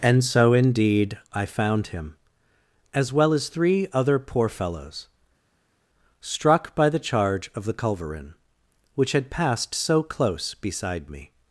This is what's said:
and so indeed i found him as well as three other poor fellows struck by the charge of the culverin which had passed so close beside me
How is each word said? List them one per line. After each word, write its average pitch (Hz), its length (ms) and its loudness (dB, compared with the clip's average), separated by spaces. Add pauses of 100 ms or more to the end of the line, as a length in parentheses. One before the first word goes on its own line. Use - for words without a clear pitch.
and 123 200 6
so 120 300 6
indeed 107 640 2 (120)
i 101 140 -4
found 107 420 -2
him 78 280 -10 (760)
as 135 220 -2
well 156 200 4
as 143 160 -2
three 185 440 0
other 131 240 2
poor 123 320 -2
fellows 82 580 -8 (1120)
struck - 540 0
by 151 160 2
the 156 100 -2
charge 98 540 -2
of 101 120 -10
the 110 100 -4
culverin 80 580 -6 (600)
which 131 160 0
had 131 180 -2
passed - 460 -4
so 160 260 2
close 110 540 -4
beside 90 540 -8
me 71 220 -18 (200)